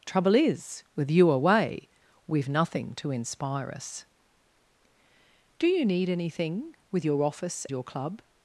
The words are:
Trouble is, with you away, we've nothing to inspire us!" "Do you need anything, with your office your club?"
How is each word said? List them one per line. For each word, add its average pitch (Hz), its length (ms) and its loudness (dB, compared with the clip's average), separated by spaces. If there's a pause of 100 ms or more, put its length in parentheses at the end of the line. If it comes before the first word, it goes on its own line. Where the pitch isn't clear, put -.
Trouble 190 300 2
is, - 480 0 (120)
with 139 160 -2
you 175 180 8
away, 156 600 2 (380)
we've 143 220 0
nothing 139 460 -2
to - 160 -6
inspire 135 580 -6
us!" - 360 -14 (1500)
"Do 330 80 2
you 349 180 4
need 185 240 2
anything, 175 680 -4 (160)
with 170 140 -2
your 143 180 2
office 151 460 -4
your 127 140 -6
club?" 151 380 -8 (220)